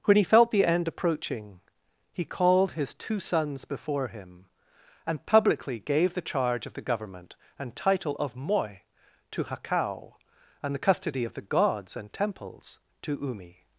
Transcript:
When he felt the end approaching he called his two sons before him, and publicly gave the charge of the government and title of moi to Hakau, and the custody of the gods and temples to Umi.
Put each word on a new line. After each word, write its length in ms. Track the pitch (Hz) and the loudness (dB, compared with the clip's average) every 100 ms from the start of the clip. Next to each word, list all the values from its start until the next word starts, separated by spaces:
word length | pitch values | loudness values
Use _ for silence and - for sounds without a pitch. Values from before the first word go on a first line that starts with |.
When 120 | - 202 | 6 4
he 60 | |
felt 260 | - 220 233 | 8 6 8
the 160 | 202 | 4
end 220 | 185 170 165 | 4 2 0
approaching 720 | - 170 156 - 120 104 92 _ _ _ _ _ | 0 0 0 -4 -6 -8 -18 _ _ _ _ _
he 140 | - | -8
called 460 | 170 - 180 185 190 | -8 2 4 6 2
his 220 | 160 139 | 0 -6
two 260 | - - 214 | -6 -6 -4
sons 420 | - 165 151 139 | 0 -2 -2 -6
before 460 | - 131 - 143 127 | -8 -8 -4 -4 -4
him, 380 | 107 92 90 92 _ _ _ _ _ - | -8 -14 -20 -20 _ _ _ _ _ -6
and 180 | 160 | -6
publicly 540 | - 220 208 151 - 120 | 4 4 6 0 -4 -6
gave 360 | - 143 180 | 0 2 2
the 80 | - | 0
charge 440 | - 143 123 120 123 | -4 0 0 -2 -4
of 80 | |
the 80 | - | -8
government 540 | 117 113 104 90 92 - _ - | -2 -2 -4 -10 -16 -20 _ -10
and 160 | 131 - | -10 -2
title 400 | 196 190 160 - | 0 2 0 -2
of 180 | 147 | -4
moi 440 | 127 147 202 110 98 _ _ _ _ _ | -4 -2 0 -2 -8 _ _ _ _ _
to 140 | - | -6
Hakau, 720 | - 127 - 180 113 95 104 _ _ _ _ _ | -6 -6 -2 -2 0 -4 -12 _ _ _ _ _
and 100 | 143 | -6
the 120 | 139 - | 0 2
custody 380 | 175 - 135 | 2 0 -4
of 100 | 117 | -4
the 120 | - 101 | -6 -2
gods 500 | 151 196 107 98 117 | 2 2 0 -8 -12
and 160 | 107 | -12
temples 680 | - 208 - 95 98 - - _ _ | -6 -6 -4 -12 -14 -20 -20 _ _
to 180 | - 147 | -6 -4
Umi. 400 | 139 110 87 - _ | -4 -8 -12 -20 _